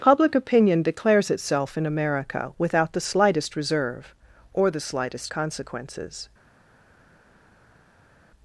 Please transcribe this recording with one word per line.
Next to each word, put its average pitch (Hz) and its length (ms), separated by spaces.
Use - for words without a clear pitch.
Public 294 320
opinion 220 480
declares 202 480
itself - 480
in 156 80
America 151 720
without 165 360
the 180 60
slightest 185 560
reserve, 139 600
or 190 200
the 156 80
slightest 127 520
consequences. - 1000